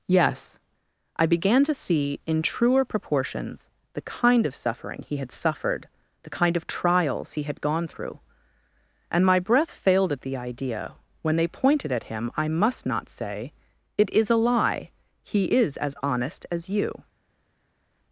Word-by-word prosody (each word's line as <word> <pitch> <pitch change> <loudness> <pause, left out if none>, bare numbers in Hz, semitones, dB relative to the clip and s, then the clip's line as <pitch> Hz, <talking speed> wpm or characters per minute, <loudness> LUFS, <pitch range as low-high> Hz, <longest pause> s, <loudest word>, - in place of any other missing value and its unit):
Yes, 180 -2 +2 0.6
I 165 - +4
began 195 - +4
to 305 - +1
see 145 - -1
in 160 -1 +1
truer 250 +10 +3
proportions 145 - -3 0.2
the - - -5
kind 240 -1 +3
of 140 - -3
suffering 120 0 -5
he 145 - -3
had 135 -3 -7
suffered, - - -2 0.4
the - - -14
kind 175 0 +2
of 165 - -7
trials 175 -3 +1
he 150 - -4
had 145 0 -6
gone 160 +3 0
through, - - -9 0.9
and 175 +2 +4
my 185 0 +6
breath 245 - +3
failed 190 -3 +2
at 135 - -5
the 135 0 -5
idea. 125 -1 -5 0.3
When 155 0 +1
they 165 +1 +2
pointed 270 - +2
at 120 -3 -1
him 115 +2 -5
I 155 0 +1
must 195 +10 +1
not - - -2
say, - - -7 0.4
"It 210 -2 +4
is 220 0 +3
a 230 - +6
lie; 235 +1 +2 0.3
he 200 -5 -1
is 235 - +3
as 145 -1 -4
honest 135 +1 -2
as 170 +1 -5
you." 205 +1 -2
170 Hz, 160 wpm, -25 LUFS, 145-210 Hz, 0.9 s, my